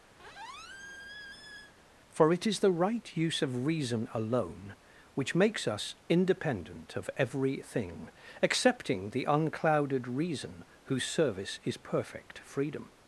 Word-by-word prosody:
For 160 0 +6
it 175 +4 0
is 205 -3 +2
the 200 -2 +6
right 185 +5 -1
use 160 0 +1
of 130 -3 -1
reason 130 -8 -1
alone 110 -4 -3 0.4
which 140 +4 -1
makes 215 +5 +4
us - - -3
independent 150 - 0
of - - -7
every 135 0 0
thing - - -6 0.3
excepting 240 - +3
the 130 +5 -2
unclouded 145 -3 +2
Reason 125 - -4 0.2
"Whose 130 -2 -1
service - - -1
is - - -3
perfect - - -6
freedom." 140 +2 -5
145 Hz, 115 wpm, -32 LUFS, 125-170 Hz, 0.4 s, For